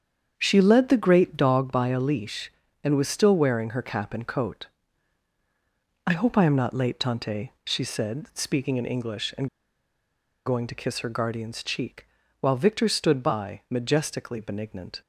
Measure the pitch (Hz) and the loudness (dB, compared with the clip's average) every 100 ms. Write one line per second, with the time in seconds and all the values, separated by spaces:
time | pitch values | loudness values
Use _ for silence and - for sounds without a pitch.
0 | _ _ _ _ - 196 190 233 254 254 | _ _ _ _ 4 6 8 6 6 2
1 | 190 180 185 147 139 131 131 127 123 127 | 6 6 4 2 4 4 2 0 0 0
2 | 131 143 101 - - _ _ _ 143 143 | 0 -2 -4 -12 -14 _ _ _ 0 0
3 | 139 - 208 190 139 117 113 123 - 110 | 0 4 4 6 4 2 -2 -6 -4 -6
4 | 101 113 117 - 110 - - _ _ _ | -4 -8 -6 -4 -4 -6 -20 _ _ _
5 | _ _ _ _ _ _ _ _ _ _ | _ _ _ _ _ _ _ _ _ _
6 | - 165 233 220 165 139 123 127 123 - | -2 0 2 4 4 4 0 0 -2 -2
7 | 127 117 - 104 120 _ - - 131 - | -4 -4 -4 -6 -8 _ -8 -6 -4 -4
8 | 107 127 - - - 143 139 127 120 123 | -4 -6 -10 -10 -2 -2 0 -4 -2 -4
9 | 113 104 - - 131 _ _ _ _ _ | -4 -6 -8 -6 -8 _ _ _ _ _
10 | _ _ _ _ - 123 120 - 131 - | _ _ _ _ -4 -4 -4 -6 -6 -6
11 | 123 113 117 113 110 113 - - 127 - | -6 -4 -4 -4 -10 -10 -8 -6 -6 -10
12 | _ _ _ _ 135 127 185 - 214 - | _ _ _ _ 0 2 2 2 -2 2
13 | 170 135 123 107 98 104 _ 123 117 147 | 2 2 0 -2 -6 -12 _ -4 0 0
14 | 151 - - 120 104 104 107 101 87 - | 0 -8 -8 -10 -8 -8 -8 -10 -12 -14